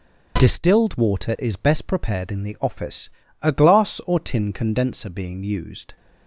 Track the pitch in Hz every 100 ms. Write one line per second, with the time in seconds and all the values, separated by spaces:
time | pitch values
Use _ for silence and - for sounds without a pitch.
0 | _ _ _ - 139 - 175 214 226 -
1 | 110 98 - - 120 98 139 156 - 185
2 | - 95 92 98 104 104 131 - 80 -
3 | - - _ _ 156 139 151 208 202 -
4 | - 180 - 117 101 - 113 107 127 -
5 | 98 87 90 92 101 101 80 82 - -
6 | _ _